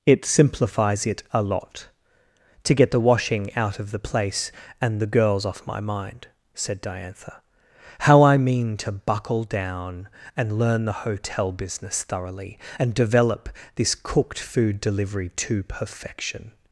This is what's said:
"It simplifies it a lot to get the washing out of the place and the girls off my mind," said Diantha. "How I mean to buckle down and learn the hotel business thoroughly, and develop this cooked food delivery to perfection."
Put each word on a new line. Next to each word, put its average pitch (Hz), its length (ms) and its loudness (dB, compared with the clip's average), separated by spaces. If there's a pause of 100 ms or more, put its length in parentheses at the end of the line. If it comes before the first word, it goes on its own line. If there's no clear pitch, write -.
"It 135 180 6
simplifies 107 800 2
it 104 160 -4 (100)
a 113 120 0
lot - 460 -6 (720)
to - 100 2
get 127 160 8
the 123 100 2
washing 113 560 2
out 107 220 -2
of 101 140 -10
the 107 80 -6
place - 520 -4 (300)
and 110 180 0
the 110 60 2
girls 107 400 2
off - 220 -8
my - 120 -8
mind," 104 480 -8 (280)
said - 260 -6
Diantha. 92 640 -12 (560)
"How 147 240 8
I 139 140 8
mean 123 400 2
to - 140 -6
buckle 107 520 -2
down 92 680 -6 (260)
and 107 220 -2
learn 113 280 2
the 107 200 -4
hotel 101 460 -2
business - 500 -8
thoroughly, 95 560 -10 (200)
and 120 160 0
develop 120 540 2 (260)
this - 220 -2
cooked - 420 -2
food 107 420 0
delivery 101 500 -4
to 104 340 -4
perfection." - 880 -10 (200)